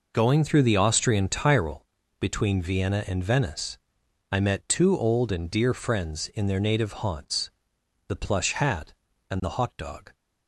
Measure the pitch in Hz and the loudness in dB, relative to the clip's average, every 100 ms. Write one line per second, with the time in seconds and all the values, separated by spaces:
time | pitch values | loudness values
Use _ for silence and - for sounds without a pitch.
0 | _ - 113 151 147 151 123 101 104 - | _ 0 4 4 4 4 4 4 4 2
1 | - 104 95 - 147 139 80 76 _ _ | 2 2 0 0 2 2 0 -8 _ _
2 | _ _ 98 - 107 95 87 95 95 101 | _ _ -6 -2 0 0 0 -2 0 -2
3 | 101 92 92 131 95 - - - _ _ | -2 -4 0 0 0 -6 -10 -12 _ _
4 | _ _ _ 98 101 98 _ - 185 190 | _ _ _ 0 0 0 _ 2 2 4
5 | 113 117 123 90 85 107 123 123 - 110 | 2 0 0 -2 -2 0 0 0 -2 -2
6 | 82 78 - - 101 95 104 110 110 - | -2 -6 -8 -2 0 2 2 0 -2 -2
7 | 107 82 - - - _ _ _ _ _ | -4 -6 -6 -6 -6 _ _ _ _ _
8 | _ 98 - 98 - - 147 85 - _ | _ -8 -2 0 0 0 -2 -2 -8 _
9 | _ _ _ 95 87 - 123 - 73 73 | _ _ _ -6 -4 -4 -4 -6 -12 -12
10 | - _ _ _ | -18 _ _ _